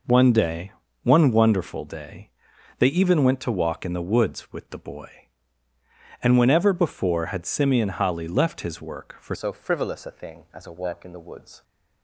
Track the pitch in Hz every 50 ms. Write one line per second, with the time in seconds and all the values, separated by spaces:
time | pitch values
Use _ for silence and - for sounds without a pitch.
0 | _ - 123 127 127 127 113 110 87 82 82 82 92 98 - _ _ _ _ _
1 | _ 123 135 170 160 131 110 113 113 113 107 95 85 - - 78 76 73 82 78
2 | 73 73 - - - _ _ _ _ _ _ _ _ - _ _ 127 135 151 175
3 | 190 175 180 156 135 127 131 131 - 127 110 92 82 82 78 - - 87 87 87
4 | 87 90 110 120 113 85 73 - - _ - 82 _ _ - 78 _ 80 73 71
5 | - - - - _ _ _ _ _ _ _ _ _ _ _ _ _ _ _ _
6 | _ - - _ - 123 127 123 120 123 143 170 175 202 185 170 175 - - -
7 | - 90 85 85 82 80 - 90 85 - - - 143 139 131 120 110 98 90 -
8 | 101 92 87 82 82 82 87 117 160 160 - - - 85 78 - 82 80 76 71
9 | - _ - - _ - 95 - - 104 98 - _ - 175 147 131 101 85 -
10 | - 80 _ _ - 82 80 82 90 _ - 85 90 92 85 87 90 87 85 _
11 | - 92 87 87 82 85 73 - - - - - _ _ _ _ _ _ _ _